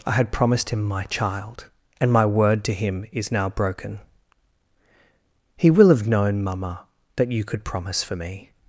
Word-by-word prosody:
I -, -, -2 dB
had 120 Hz, -2 st, +1 dB
promised 120 Hz, -2 st, +1 dB
him 110 Hz, -3 st, -3 dB
my 100 Hz, -2 st, -4 dB
child, 105 Hz, +2 st, -5 dB, 0.3 s
and 125 Hz, -, +2 dB
my 115 Hz, -2 st, +5 dB
word 105 Hz, 0 st, +2 dB
to 110 Hz, -, -1 dB
him 100 Hz, -1 st, -4 dB
is 110 Hz, -2 st, -5 dB
now 100 Hz, -4 st, -1 dB
broken." 100 Hz, +1 st, -5 dB, 1.6 s
"He 165 Hz, -, +5 dB
will 195 Hz, +4 st, +9 dB
have 120 Hz, -10 st, +4 dB
known, 100 Hz, -2 st, +1 dB
mamma, 95 Hz, -1 st, -7 dB, 0.3 s
that 125 Hz, 0 st, 0 dB
you 110 Hz, -3 st, -2 dB
could 105 Hz, +1 st, -8 dB
promise 95 Hz, -1 st, -3 dB
for -, -, -7 dB
me. 90 Hz, +3 st, -12 dB
105 Hz, 175 wpm, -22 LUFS, 95-115 Hz, 1.6 s, will